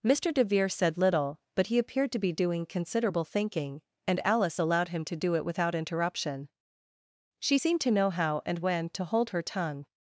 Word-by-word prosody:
Mister 280 +8 +3
DeVere 200 -9 +3
said 175 -3 +1
little, 160 -6 +2
but 190 - +2
he 235 +2 +1
appeared 265 +3 +1
to 240 - -2
be 190 -4 0
doing 170 0 0
considerable 180 0 -1
thinking 160 -8 -3 0.3
and 185 -1 +2
Alice 195 -4 +2
allowed 170 +1 +2
him 165 -2 -4
to 170 - -5
do 170 +1 0
it 160 - -1
without 170 0 -1
interruption. 160 -3 -2 0.9
She 280 -1 +3
seemed 330 +4 +3
to 255 - +2
know 195 -3 +4
how, 160 -4 -1
and 175 - -2
when, 170 -2 -1
to 185 +1 -5
hold 225 +6 +1
her 175 -4 -2
tongue. 155 -6 -4
175 Hz, 190 wpm, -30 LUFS, 165-205 Hz, 0.9 s, know